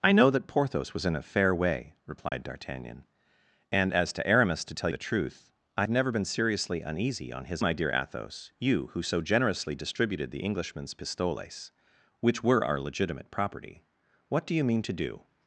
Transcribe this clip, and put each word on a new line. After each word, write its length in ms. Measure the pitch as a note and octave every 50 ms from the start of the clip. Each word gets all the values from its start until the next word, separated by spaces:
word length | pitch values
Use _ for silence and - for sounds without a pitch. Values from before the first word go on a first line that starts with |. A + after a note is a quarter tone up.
| -
"I 80 | F#2+
know 200 | G3+ G#3 E3+ C3+
that 160 | C3+ C3 -
Porthos 460 | - - C#3+ C#3+ C3+ - D2+ C2 - -
was 120 | E2+ D2+
in 100 | F2+ D#2+
a 60 | D2
fair 320 | C#2+ - - G2+ G2 F#2+ F#2
way," 400 | E2+ F2+ F2+ D#2 B1+ B1 C#2+ - _ _
replied 360 | - D2+ - - D2 C2 C2 B1+
D'Artagnan; 600 | C2 C2+ C#2 - - C2+ C2 B1 A#1 B1 C#2 - _ _ _ _ _ _ _ _ _ _ _ _ _
"and 220 | - G2 F#2+ F#2+ -
as 180 | F2+ F2 - -
to 140 | - -
Aramis 380 | E2+ G#2+ B2 A#2+ F#2 D#2+ - -
to 80 | - E2
tell 160 | - - E2+
the 60 | D#2+
truth, 560 | C#2+ - - A#2+ G#2 D#2 B1 - - _ _ _ _ _ _ _
I 100 | - G2+ G#2
never 240 | A#2 B2+ C3 C3
been 140 | A2+ A2 G2
seriously 560 | - - - A2+ A2+ G#2+ G2 - - F2+ E2
uneasy 500 | D#2 D#2+ D#2 E2 G#2+ C3+ B2+ - C#2+ A#1+
on 140 | A#1+ B1+ C2+
his 160 | D2 E2+
my 160 | - A2 E2+ E2
dear 160 | D2+ E2 C#2+
Athos, 600 | - B1+ C#2 - - A#1+ G#1+ - - - - - _ _
you, 280 | B2 C3 B2 E2 C2
who 140 | - - F2
so 200 | E2+ - - E2+
generously 540 | E2 F2 G2+ A#2+ B2+ A2 F2+ - - D#2 D2+
distributed 560 | C2+ D#2 - - - A#2 G#2+ F#2+ D2+ C#2 B1+
the 120 | C#2 C#2 -
Englishman's 500 | G2+ G#2 F2+ E2 - - D2+ C#2 C#2 -
pistoles, 800 | - E2+ - - - F2+ F2+ D2+ G#1+ G1+ - - - - - _ _ _ _ _ _ _ _ _ _
which 240 | - A#2 A#2 - -
were 200 | A#2 B2+ A#2 A#1
our 160 | B1+ D2 C#2
legitimate 500 | C#2 D2 - - G2 E2 D#2+ B1+ - _
property, 540 | - - G2+ G2+ - - - - - - _ _ _ _ _ _ _ _ _
what 180 | _ C3+ D#3 -
do 80 | - E3+
you 100 | D#3+ C#3+
mean 200 | B2 A2+ A2+ G#2
to 100 | - F#2+
do?" 300 | D#2 D#2+ B1 G1+ - _ _ _ _ _